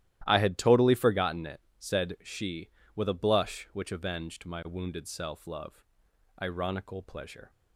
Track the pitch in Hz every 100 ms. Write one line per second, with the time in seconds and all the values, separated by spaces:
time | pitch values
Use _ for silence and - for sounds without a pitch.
0 | _ _ - 101 104 92 117 120 123 123
1 | 123 98 90 85 80 - _ _ - 98
2 | 90 90 - - 101 82 90 _ _ -
3 | 101 90 107 107 85 - - 98 92 90
4 | 92 85 82 - 87 85 82 90 90 85
5 | 78 - 82 73 - 76 78 _ _ _
6 | _ _ _ - 92 87 90 95 - 95
7 | - 78 69 - - _ _